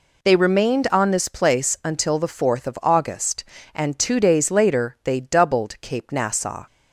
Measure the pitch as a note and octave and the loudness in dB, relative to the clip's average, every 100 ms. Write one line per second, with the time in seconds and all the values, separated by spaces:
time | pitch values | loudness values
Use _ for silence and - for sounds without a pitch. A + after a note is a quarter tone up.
0 | _ _ G3 F#3 F3+ F#3+ A3+ C4 C4 F#3+ | _ _ 2 4 4 2 2 0 0 2
1 | G3 F#3 - - E3+ B2+ C3+ - E3 D3+ | 2 0 -4 0 0 2 -2 -4 -6 -4
2 | D#3+ D3+ E3 - C3+ A#2+ C3 A#2+ D#3 E3 | -2 -2 -4 -2 -2 0 -4 -4 0 0
3 | C3 F2+ - - - - - - D3+ C#3+ | 0 -8 -8 -8 -12 -20 -16 -6 -6 -4
4 | - B3 G3+ D#3+ D3 G3 G#3+ C3 A#2 _ | -2 2 4 4 2 2 2 0 -4 _
5 | - C3 B2+ E3+ E3+ B2+ G#2 - - B2 | -4 -4 0 2 2 0 -4 -12 -8 -8
6 | - C#3+ A2 - - E2+ - _ _ | -6 -6 -4 -6 -6 -10 -16 _ _